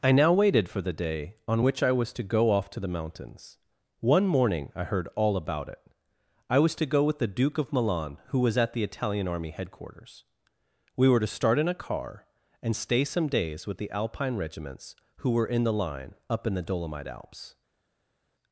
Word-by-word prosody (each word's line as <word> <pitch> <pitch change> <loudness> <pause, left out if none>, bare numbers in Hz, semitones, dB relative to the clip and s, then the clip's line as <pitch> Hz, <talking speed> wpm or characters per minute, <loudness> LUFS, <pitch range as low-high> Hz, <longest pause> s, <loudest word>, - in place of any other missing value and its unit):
I 130 - +6
now 150 +6 +7
waited 195 - +5
for 95 - -4
the 90 -1 -3
day 80 +3 -5
on 115 0 +2
which 135 +1 +2
I 130 - +5
was 120 -2 0
to 120 - -4
go 110 +2 +3
off 100 -1 +1
to - - -8
the 95 - -4
mountains. 85 -2 -9 0.4
One 150 +12 +4
morning 120 - +1
I - - -4
heard - - -3
all 105 -2 +1
about 75 -4 -4
it. - - -13 0.7
I 130 - +4
was 160 +2 +4
to 160 - 0
go 145 +1 +3
with 150 0 0
the 115 - 0
Duke 135 +10 0
of 150 -5 -1
Milan 85 - -1
who 130 - 0
was 120 -2 +2
at 115 -1 +3
the 115 - -2
Italian 100 -2 -2
Army 85 -2 -4
Headquarters. 60 -4 -13 0.7
We 130 +1 +6
were 120 -2 +6
to 105 - 0
start 115 +3 +2
in 155 +3 +2
a 180 - +1
car, - - -7 0.4
and 115 - -1
stay 120 +4 +1
some 155 +2 -1
days 80 - -2
with 100 - -5
the 105 - -7
Alpine 115 +5 -3
regiments 80 -7 -8 0.2
who 125 - 0
were 115 -1 +2
in 120 -1 0
the 115 - +2
line 75 -11 -4 0.2
up 115 +1 -2
in 110 - 0
the 90 - -2
Dolomite 85 -5 -5
Alps. - - -13
110 Hz, 205 wpm, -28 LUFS, 90-130 Hz, 0.7 s, now